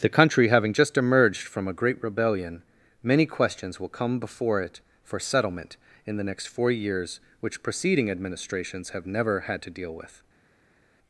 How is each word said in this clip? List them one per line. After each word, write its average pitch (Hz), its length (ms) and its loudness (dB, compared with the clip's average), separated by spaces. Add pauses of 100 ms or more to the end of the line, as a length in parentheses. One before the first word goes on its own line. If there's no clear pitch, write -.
The 107 80 4
country 147 380 6
having 110 260 4
just 147 240 2
emerged 123 460 4
from 98 240 -6
a 95 60 -6
great 120 280 -2
rebellion, 101 640 -2 (400)
many 143 240 4
questions - 520 -2
will 92 140 -10
come 123 240 -2
before 113 420 -2
it - 220 -8 (220)
for - 160 -8
settlement 92 580 -2 (300)
in 104 100 -6
the 101 60 -4
next 98 240 -8
four 120 240 0
years 101 480 -4 (200)
which - 220 -6
preceding 127 480 0
Administrations 92 800 -8
have 92 160 -10
never 104 360 0
had 92 200 -6
to - 80 -14
deal 87 240 -10
with. - 300 -18 (840)